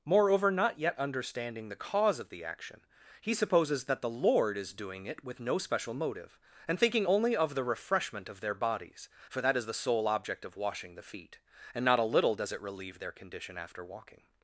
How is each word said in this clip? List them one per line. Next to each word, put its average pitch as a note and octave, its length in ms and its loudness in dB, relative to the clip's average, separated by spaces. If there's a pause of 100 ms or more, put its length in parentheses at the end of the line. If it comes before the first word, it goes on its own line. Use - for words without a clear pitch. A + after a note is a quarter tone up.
Moreover, G3 440 6
not F#3+ 300 2
yet D3+ 180 0
understanding A#2+ 720 -4
the G2+ 60 -8
cause G3+ 440 2
of G#2+ 100 -10
the E2+ 140 -12
action, - 420 -10 (360)
he A#3 140 0
supposes D3 480 4
that C3 180 -2
the A#2+ 80 -2
Lord A#2+ 480 2
is F#2 160 -6
doing F#2+ 320 -10
it B2 180 -10
with B2+ 160 -10
no B2 200 0
special A#2 340 -2
motive, A#2 460 -6 (280)
and F#3 120 -2
thinking A#3 260 4
only G#3+ 320 4
of D#3 220 2
the C3 80 0
refreshment A2+ 640 -2
of G2 100 -12
their G#2 160 -2
bodies; G2+ 540 -4 (220)
for C3 100 -4
that C3 160 2
is A#2 100 0
the A2 140 -6
sole A#2 260 2
object G#2 380 0
of F#2+ 140 -12
washing G2 380 -6
the F2 120 -16
feet, - 320 -16 (340)
and B2 120 -2
not B2 140 6
a A2+ 40 4
little A#2+ 320 4
does G2+ 160 -4
it G#2 100 -6
relieve F#2+ 380 -10
their F#2 140 -10
condition F2+ 440 -12
after F2 280 -10
walking. F#2+ 380 -16 (200)